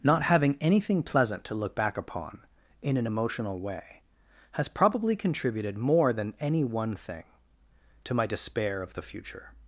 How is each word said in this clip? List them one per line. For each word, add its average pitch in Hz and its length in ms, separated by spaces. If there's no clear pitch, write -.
Not 151 200
having 143 360
anything 185 440
pleasant 107 400
to - 120
look 104 200
back 107 200
upon 82 440
in 139 160
an 117 80
emotional 110 560
way, 92 440
has - 160
probably 214 480
contributed 107 600
more 135 360
than 107 260
any 151 240
one 110 320
thing, 82 300
to 123 100
my 117 100
despair 101 560
of 90 120
the - 100
future. - 480